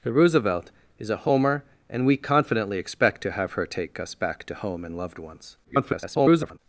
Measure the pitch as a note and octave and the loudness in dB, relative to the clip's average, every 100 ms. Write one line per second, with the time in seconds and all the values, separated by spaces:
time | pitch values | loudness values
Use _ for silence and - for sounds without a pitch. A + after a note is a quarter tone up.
0 | A#2+ B2+ E3+ D#3 G#2 F2 - _ _ _ | 0 4 4 4 2 -2 -6 _ _ _
1 | G#2+ G#2 - C3+ C3+ C#3+ - _ _ B2 | -6 -4 2 2 2 0 -6 _ _ 0
2 | B2+ C#3 - D3 C#3+ A2+ G2+ F#2+ - - | 2 2 4 2 4 0 0 -4 -6 2
3 | A2+ - G2+ G2+ F#2 - E2 - E2 - | 2 2 -6 -4 -4 -2 -4 -4 -6 -8
4 | E2+ - F2 D#2 - - G#2 F2 E2+ E2+ | -12 -6 -6 -6 -12 -8 -6 -6 -8 -8
5 | F2+ - D#2+ E2 - _ _ C#3 - - | -10 -12 -16 -18 -20 _ _ -2 -2 -6
6 | - - C#3 E3 E3 C#3+ | -4 2 4 4 0 -10